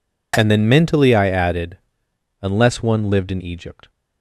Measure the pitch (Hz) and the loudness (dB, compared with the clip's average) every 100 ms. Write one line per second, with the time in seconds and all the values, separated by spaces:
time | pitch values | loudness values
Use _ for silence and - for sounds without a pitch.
0 | _ _ _ - 107 107 107 139 165 151 | _ _ _ -2 2 2 4 2 2 2
1 | 135 110 98 92 87 87 85 90 _ _ | 4 4 2 0 -2 -2 -8 -14 _ _
2 | _ _ _ _ 95 101 120 - 113 110 | _ _ _ _ -6 0 0 0 -2 -2
3 | 104 101 92 95 87 85 - - - _ | 0 -2 -2 -8 -8 -12 -16 -20 -20 _
4 | _ _ | _ _